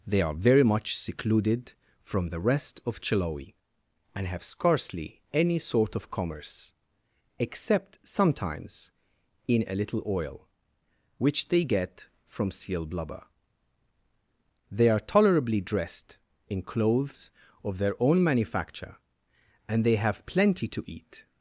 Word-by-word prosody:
They 100 -1 +2
are 80 -3 -1
very 125 - +6
much 110 -2 +2
secluded 110 +3 0 0.3
from 90 -4 -3
the 85 0 -6
rest 125 - 0
of 120 -2 -5
Chiloe, 80 -9 -2 0.6
and 95 -2 -4
have 90 -1 -7
scarcely 95 - 0
any 170 +3 +2
sort 115 -9 +1
of - - -6
commerce, 80 -5 -6 0.7
except - - 0
sometimes - - -1 0.6
in 115 -2 +3
a 95 - -5
little 105 +1 -2
oil, - - -4 0.7
which 140 +4 +2
they 175 0 +4
get 95 - -2 0.2
from 100 -2 -4
seal 90 -2 -4
blubber. 80 -2 -7 1.5
They 115 +4 +5
are 110 -1 +4
tolerably 155 - +4
dressed 90 - -5 0.3
in 95 -3 -4
clothes 115 +7 -1 0.3
of 100 -3 -5
their 100 0 0
own 155 +9 +5
manufacture, 125 - -1 0.7
and 110 +1 +1
they 115 0 +4
have 105 -1 -1
plenty 190 - +2
to - - -6
eat. - - -15
110 Hz, 125 wpm, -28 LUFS, 95-130 Hz, 1.5 s, very